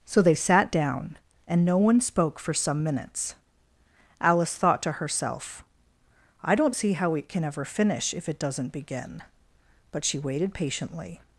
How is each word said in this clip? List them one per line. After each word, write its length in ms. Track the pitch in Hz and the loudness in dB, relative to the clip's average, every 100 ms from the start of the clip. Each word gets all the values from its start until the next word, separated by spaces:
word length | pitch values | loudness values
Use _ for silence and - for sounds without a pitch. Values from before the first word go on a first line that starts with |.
So 160 | - 220 | 4 4
they 140 | 175 | 6
sat 360 | 156 - 185 - | 4 6 4 4
down, 460 | 170 147 127 - - _ _ - | 0 0 -2 -8 -14 _ _ 0
and 180 | 170 | 2
no 120 | 175 180 | 4 4
one 240 | 214 240 | 6 4
spoke 380 | - - 160 - | 4 0 0 -2
for 140 | - | -4
some 300 | 151 - 147 | -2 -2 -2
minutes: 540 | 156 135 - - - - _ _ _ _ _ _ _ _ | -2 -4 -6 -10 -10 -12 _ _ _ _ _ _ _ _
Alice 360 | 165 170 165 - | 2 4 2 2
thought 260 | 180 - | 2 2
to 120 | 165 | -2
herself 720 | 143 151 - 127 - - - - _ _ _ _ _ _ _ | -4 -6 -4 -4 -6 -12 -16 -20 _ _ _ _ _ _ _
"I 140 | - 208 | 0 2
don't 200 | 302 | 2
see 200 | - 208 | 0 -2
how 220 | 170 180 | 0 0
it 140 | 156 - | -2 -4
can 140 | 185 | -4
ever 220 | 156 147 | -4 -6
finish, 480 | 139 - 214 120 - | -6 0 0 2 -4
if 160 | - - | -6 -8
it 100 | 156 | -4
doesn't 340 | 143 135 131 | -4 -4 -6
begin," 500 | 147 - 131 123 160 - _ _ _ _ _ _ | -8 -8 -10 -8 -14 -18 _ _ _ _ _ _
but 140 | 147 | -6
she 140 | - 143 | -4 -4
waited 340 | 143 139 190 | -4 -2 -4
patiently. 680 | - 147 - 147 165 175 170 _ | -2 -4 -4 -8 -10 -14 -16 _